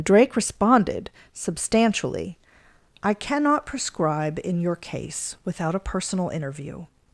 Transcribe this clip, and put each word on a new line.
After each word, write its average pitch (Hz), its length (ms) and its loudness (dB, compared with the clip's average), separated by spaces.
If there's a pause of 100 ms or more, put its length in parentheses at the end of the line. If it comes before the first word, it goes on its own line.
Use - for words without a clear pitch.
Drake 202 320 6
responded, - 760 2 (220)
substantially," 180 1040 0 (640)
I 208 100 2
cannot 294 520 0
prescribe 156 720 -2
in 175 200 -2
your 175 160 0
case - 680 -10
without 170 320 -2
a 196 40 -2
personal 185 500 -4
interview." 147 560 -8 (280)